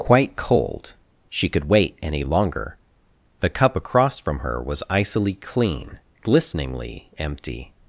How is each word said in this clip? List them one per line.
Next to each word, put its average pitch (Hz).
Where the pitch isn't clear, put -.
Quite 127
cold. -
She -
could 76
wait 101
any 76
longer. 82
The -
cup -
across 127
from 71
her 62
was 71
icily 101
clean, -
glisteningly 65
empty. 69